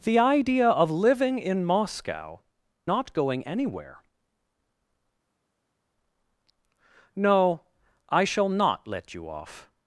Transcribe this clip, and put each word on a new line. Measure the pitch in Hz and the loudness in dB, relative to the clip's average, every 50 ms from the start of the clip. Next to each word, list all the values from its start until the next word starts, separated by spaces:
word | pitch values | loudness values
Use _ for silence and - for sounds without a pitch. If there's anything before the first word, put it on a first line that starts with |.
| - | 0
The | 226 226 | 2 4
idea | 233 233 262 285 294 254 262 254 254 240 | 4 4 4 4 2 2 2 2 2 4
of | 233 - 135 170 160 | 4 4 4 2 2
living | 156 165 208 240 269 247 269 254 262 | 2 2 2 2 2 2 0 -2 -2
in | 240 - 180 190 190 180 | -4 -2 -2 -2 0 2
Moscow | 175 180 208 214 - - - - - 80 78 78 78 82 - _ _ _ _ _ _ _ _ _ | 2 2 0 0 -2 -8 -10 -8 -8 -8 -8 -8 -12 -14 -18 _ _ _ _ _ _ _ _ _
not | - 185 240 269 - _ | -4 -4 -4 -4 -4 _
going | 165 143 135 127 131 127 | -2 -2 0 -2 -4 -6
anywhere! | 131 165 240 285 233 104 82 73 67 - - _ _ _ _ _ _ _ _ _ _ _ _ _ _ _ _ _ _ _ _ _ _ _ _ _ _ _ _ _ _ _ _ _ _ _ _ _ _ _ _ _ _ _ _ _ _ _ _ _ _ _ _ _ _ _ _ _ _ _ _ _ _ _ | -6 -6 -4 -4 -4 -6 -8 -12 -14 -20 -20 _ _ _ _ _ _ _ _ _ _ _ _ _ _ _ _ _ _ _ _ _ _ _ _ _ _ _ _ _ _ _ _ _ _ _ _ _ _ _ _ _ _ _ _ _ _ _ _ _ _ _ _ _ _ _ _ _ _ _ _ _ _ _
No, | 196 202 202 202 190 185 180 170 165 _ _ _ _ _ _ _ _ _ _ | 0 2 4 4 4 4 2 0 -2 _ _ _ _ _ _ _ _ _ _
I | 147 170 196 | 0 2 2
shall | 190 - 214 196 196 | 2 0 0 0 0
not | 190 202 202 156 98 - _ 107 | 0 0 0 0 0 -2 _ -10
let | 101 90 - - - | -10 -10 -10 -12 -14
you | 87 82 | -14 -12
off. | 80 78 76 78 - - - - _ _ _ _ | -12 -12 -12 -14 -14 -20 -20 -20 _ _ _ _